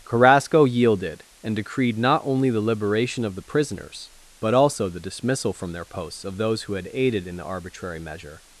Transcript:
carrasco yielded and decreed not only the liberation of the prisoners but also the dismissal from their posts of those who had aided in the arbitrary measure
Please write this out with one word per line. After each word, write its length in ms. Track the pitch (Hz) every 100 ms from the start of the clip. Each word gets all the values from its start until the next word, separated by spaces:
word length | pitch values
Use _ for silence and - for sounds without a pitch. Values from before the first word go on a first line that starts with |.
carrasco 600 | - 120 127 139 - 160
yielded 580 | 139 120 120 101 87 76 - -
and 120 | 113
decreed 420 | 110 104 - 123 110
not 240 | 123 151
only 240 | - 131 135
the 120 | 110
liberation 640 | 107 110 104 107 123 -
of 100 | 110
the 60 | 95
prisoners 720 | - 147 143 95 - - - - - -
but 140 | 110
also 360 | 123 143 - 98
the 100 | 87
dismissal 540 | 90 - 117 131 107
from 180 | - 92
their 140 | 85
posts 380 | 85 - 82 -
of 120 | 101 95
those 260 | 110 110
who 100 | -
had 160 | 98 90
aided 340 | 123 131 107 90
in 100 | 87
the 60 |
arbitrary 560 | 76 92 87 - 92 82
measure 440 | 80 78 73 80 - -